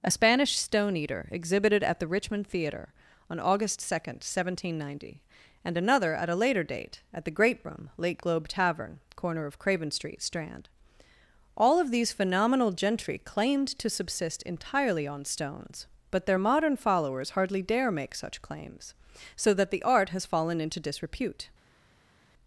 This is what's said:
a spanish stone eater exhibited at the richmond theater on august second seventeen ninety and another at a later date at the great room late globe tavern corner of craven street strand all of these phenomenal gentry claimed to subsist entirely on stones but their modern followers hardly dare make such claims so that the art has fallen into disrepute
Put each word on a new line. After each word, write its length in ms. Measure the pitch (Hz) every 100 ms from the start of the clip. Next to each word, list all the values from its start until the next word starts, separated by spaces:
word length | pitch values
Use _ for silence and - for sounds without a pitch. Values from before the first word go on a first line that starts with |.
a 80 | -
spanish 480 | - 226 254 285 -
stone 380 | - 214 208
eater 320 | 175 147 104 -
exhibited 540 | 175 165 196 208 208
at 160 | - 170
the 80 | 160
richmond 400 | 190 - 208 196
theater 460 | 180 151 - - _ _ _ _
on 80 | 170
august 420 | 175 202 214 -
second 400 | - 165 - -
seventeen 560 | - - 180 180 180 160
ninety 440 | 143 143 - - _ - - _
and 120 | 175 170
another 380 | 196 277 175
at 160 | 156 170
a 60 | 175
later 260 | 240 220
date 400 | 151 123 - - _
at 140 | - 160
the 60 |
great 340 | 156 226 247 -
room 240 | 151 156 -
late 240 | 175 170
globe 260 | 175 165 156
tavern 520 | - 180 160 104 - _ -
corner 320 | 175 160 147
of 100 | -
craven 320 | 196 190 151
street 320 | - 151 -
strand 480 | - 175 151 62 - _ _ _ - _ _ _ _ -
all 220 | 233 339
of 100 | 294
these 220 | 240 226
phenomenal 580 | - 190 185 226 262 226
gentry 480 | 175 196 220 - -
claimed 500 | - - 247 277 269 -
to 100 | 220
subsist 540 | - 180 - 175 -
entirely 640 | - 170 - 277 269 165 143
on 180 | 143 143
stones 640 | - 143 - - - - - _
but 160 | 190 196
their 100 |
modern 400 | 190 202 285 311
followers 540 | 269 220 185 147 131 135
hardly 320 | - 185 196
dare 280 | 180 233 262
make 260 | 160 135
such 260 | - - -
claims 520 | - 151 147 - - _ - - - -
so 160 | 220
that 180 | 196 190
the 120 | 196
art 260 | - 254 190
has 160 | 185
fallen 340 | - 165 165 170
into 220 | 156 165
disrepute 680 | 151 143 156 - 247 - - - _ _ _ _ _ _ _ _